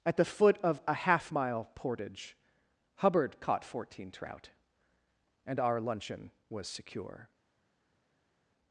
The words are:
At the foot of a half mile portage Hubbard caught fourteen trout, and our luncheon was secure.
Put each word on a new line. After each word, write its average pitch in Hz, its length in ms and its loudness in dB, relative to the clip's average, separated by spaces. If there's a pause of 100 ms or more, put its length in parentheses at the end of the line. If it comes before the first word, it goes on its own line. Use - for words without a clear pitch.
At 170 120 2
the 170 80 6
foot 202 380 6
of 160 240 2
a 156 60 2
half 170 380 2
mile 123 460 0
portage 107 640 -8 (600)
Hubbard 175 420 2
caught - 260 0
fourteen 104 460 -10
trout, - 400 -14 (960)
and 131 140 -4
our 120 220 2
luncheon 104 500 -6 (180)
was 101 200 -8
secure. - 600 -12 (1400)